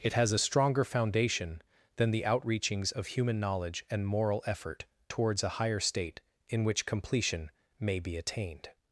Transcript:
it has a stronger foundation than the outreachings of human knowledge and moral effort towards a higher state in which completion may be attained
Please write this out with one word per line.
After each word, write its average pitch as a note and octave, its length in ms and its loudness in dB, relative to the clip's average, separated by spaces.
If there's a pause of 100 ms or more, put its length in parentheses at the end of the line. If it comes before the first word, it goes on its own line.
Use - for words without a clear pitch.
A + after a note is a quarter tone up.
it A2+ 120 0
has A#2+ 180 4
a G#2+ 80 4
stronger C3+ 480 4
foundation A2 720 0 (360)
than A2+ 140 4
the A2 140 0
outreachings G#2+ 720 0
of G#2 160 -6
human A#2+ 320 0
knowledge F#2 500 -2
and G#2 160 0
moral G#2 400 2
effort - 400 -6 (240)
towards A2 320 0
a F#2+ 160 -4
higher A2+ 220 0
state F2 400 -2 (280)
in A2+ 160 0
which G#2+ 220 2
completion G2+ 640 -2 (300)
may G2+ 180 0
be F2 180 -4
attained E2 540 -6 (220)